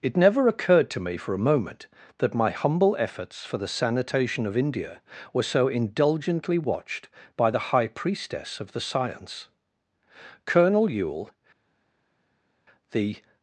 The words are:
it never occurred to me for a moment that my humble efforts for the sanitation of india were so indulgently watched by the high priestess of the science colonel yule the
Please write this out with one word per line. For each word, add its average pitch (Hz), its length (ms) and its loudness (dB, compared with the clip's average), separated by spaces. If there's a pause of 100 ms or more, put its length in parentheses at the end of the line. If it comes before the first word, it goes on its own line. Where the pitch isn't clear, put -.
it 123 160 -2
never 208 300 6
occurred 180 440 4
to - 80 -6
me 87 180 -4
for - 180 -6
a 101 120 2
moment 131 380 0 (320)
that 123 160 -2
my 113 160 2
humble 175 480 2
efforts - 480 -6
for - 120 -6
the 98 100 -4
sanitation 123 800 -2
of 101 100 -2
india 127 440 -4 (300)
were 123 120 0
so 131 240 2
indulgently 151 920 0
watched 123 500 -6 (300)
by 113 140 2
the 113 160 -2
high 120 220 2
priestess - 720 -8
of 101 120 -12
the 117 80 -6
science - 680 -6 (1000)
colonel 196 440 4
yule 90 400 -4 (1600)
the 107 300 -2 (220)